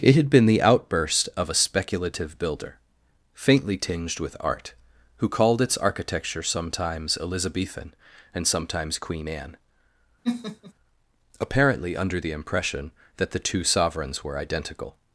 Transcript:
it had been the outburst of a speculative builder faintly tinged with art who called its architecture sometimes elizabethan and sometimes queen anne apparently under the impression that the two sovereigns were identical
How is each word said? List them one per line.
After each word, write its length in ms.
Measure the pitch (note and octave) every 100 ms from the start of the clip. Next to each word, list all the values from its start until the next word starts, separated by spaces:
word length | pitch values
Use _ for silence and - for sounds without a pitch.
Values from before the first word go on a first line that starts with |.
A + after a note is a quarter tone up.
it 140 | -
had 160 | C#3 C#3+
been 160 | C3+ A2
the 160 | A2
outburst 640 | G#2+ B2 - E2+ D2+ - - -
of 100 | E2+
a 140 | D#2+
speculative 760 | - F#2+ F#2 F2+ F2 - D#2+ -
builder 380 | D#2+ D2 - - _ _ _ _ _
faintly 420 | - - C3+ G2+ F#2+
tinged 420 | - E2+ E2 -
with 160 | D#2 -
art 340 | D2+ - - - _ _ _ _
who 120 | A2+
called 320 | - A2+ A#2
its 160 | B2+ -
architecture 640 | G2+ - - E2+ - E2
sometimes 800 | - F2 E2 - E2+ D#2+ D#2+ -
elizabethan 720 | F2 F#2 F2+ F2+ F#2 - C#2 _ - - -
and 140 | F2+ E2
sometimes 500 | F2+ E2+ F2 D#2+ -
queen 300 | - E2 D#2
anne 300 | D2+ C#2 - _ _ _ _ _ _ A#3+ A#3+ G#3+ - - _ _ _ _ _ _ _
apparently 560 | - C3 C#3 C#2 F2+
under 240 | - F#2+ F2+
the 140 | E2
impression 580 | D#2 - F#2 - D2 C#2+ _ _ -
that 140 | F2+
the 80 | -
two 240 | - F#2+
sovereigns 600 | E2+ G2 E2+ D#2+ C#2 -
were 160 | D2+ C#2+
identical 580 | D2 E2 - D#2+ - _ _